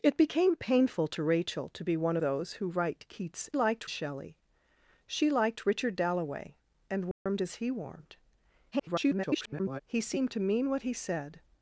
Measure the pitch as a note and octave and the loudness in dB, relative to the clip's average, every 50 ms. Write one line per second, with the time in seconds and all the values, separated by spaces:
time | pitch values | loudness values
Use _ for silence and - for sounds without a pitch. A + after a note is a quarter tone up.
0 | - D4 C#4+ - D#4+ D4 - D#4 F4+ F#4 E4 _ - - B3+ B3+ C4 B3 - - | 4 4 6 6 2 4 4 4 4 4 4 _ 0 2 4 4 4 4 2 0
1 | D#3+ D#3 - - D3+ D#3 E3 E3 E3+ - - D#3 C3 - _ - E3 F3+ E3 D#3+ | -2 0 0 0 2 4 4 2 2 -2 -4 -6 -6 -6 _ -6 -2 0 0 2
2 | D#3+ E3 E3+ E3 D#3+ C#3 C#3 C#3 E3 - - - G3+ F3+ E3 F3+ E3+ D#3+ - _ | 2 2 2 2 2 0 0 -2 -4 -6 -8 -6 -6 -4 -2 0 0 -2 -2 _
3 | - _ - - F#3 E3 - - - - - C#4 A#3 A3 A3+ A3+ - - - - | -14 _ -10 -8 -8 -8 -8 -10 -10 -4 0 2 2 2 2 0 -6 -10 -6 -6
4 | D#3+ C#3+ C#3+ C3+ - - D#3+ _ _ _ _ _ _ _ _ _ _ _ _ _ | -6 -6 -6 -8 -10 -12 -16 _ _ _ _ _ _ _ _ _ _ _ _ _
5 | _ - - - D4+ D4+ C#4+ B3 G#3+ A3+ A3+ - - G3+ G#3 - - B3 F#3+ F3+ | _ -10 0 2 2 4 4 4 2 2 0 0 0 0 2 2 0 -2 0 2
6 | F3 F3 F3+ F3+ E3 C#3+ C#3 - - D3 - _ _ _ _ _ _ _ G3 G3 | 0 2 2 0 -2 -2 -6 -8 -10 -12 -16 _ _ _ _ _ _ _ -4 -2
7 | F3+ F3+ - _ _ G3 G3 G3+ F#3 F3+ - - A#3 B3 C4 A3+ D3+ - - D#3+ | -2 -4 -6 _ _ -2 0 0 -2 -4 -4 -4 -4 -4 -4 -4 -6 -10 -12 -16
8 | D3+ _ - _ _ _ _ _ _ _ _ _ _ _ - - - E3 E3+ E3+ | -18 _ -20 _ _ _ _ _ _ _ _ _ _ _ -4 -4 -2 0 -2 2
9 | - C#4 A3+ G3 F#3+ - C#4 - - - - D3+ F#3+ F#3+ - C3+ _ _ - A#3 | 2 2 2 2 0 0 -2 -2 -2 -8 -4 -4 -2 -2 -2 -6 _ _ -2 -2
10 | A3 - - C4+ C4 A#3+ - A3 F#3+ F#3+ G#3 A#3 C4 C4+ C4+ C4+ - B3+ A#3+ - | -2 0 0 0 0 0 0 0 0 2 2 2 2 0 -2 -2 -2 -4 -6 -4
11 | - - F3 D#3 C#3+ D3 D#3+ - _ _ _ _ | -4 -4 -2 -2 -4 -8 -14 -18 _ _ _ _